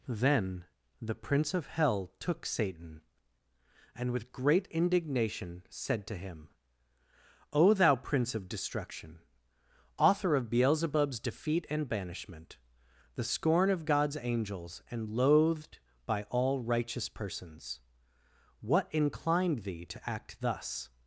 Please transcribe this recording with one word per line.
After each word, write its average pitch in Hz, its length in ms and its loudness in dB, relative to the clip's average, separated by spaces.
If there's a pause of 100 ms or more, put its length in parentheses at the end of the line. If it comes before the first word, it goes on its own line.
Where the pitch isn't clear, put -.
THEN 107 580 0 (360)
the 110 140 -2
prince - 380 0
of 165 140 -2
hell 107 520 0
took - 260 -4
Satan, 82 560 -4 (920)
and 123 180 -2
with 123 200 -4
great 147 400 2
indignation 139 960 0
said - 380 -4
to 107 80 -4
him, 85 340 -10 (1000)
O 175 220 6
thou 170 220 6
prince 123 380 -2
of 95 140 -6
destruction, 85 720 -8 (800)
author 175 380 4
of 120 140 0
Beelzebub's 139 680 2
defeat 151 500 -2
and 151 180 -2
banishment, 87 720 -6 (580)
the 120 80 -4
scorn 170 460 2
of 170 160 -2
God's 147 300 2
angels 107 760 -4
and 113 200 -6
loathed 151 720 4 (260)
by 104 240 -2
all 131 300 0
righteous 117 500 -2
persons! - 680 -10 (800)
What 131 320 2
inclined 160 680 0
thee 90 260 -6
to - 240 -8
act - 300 -8
thus? - 500 -4 (160)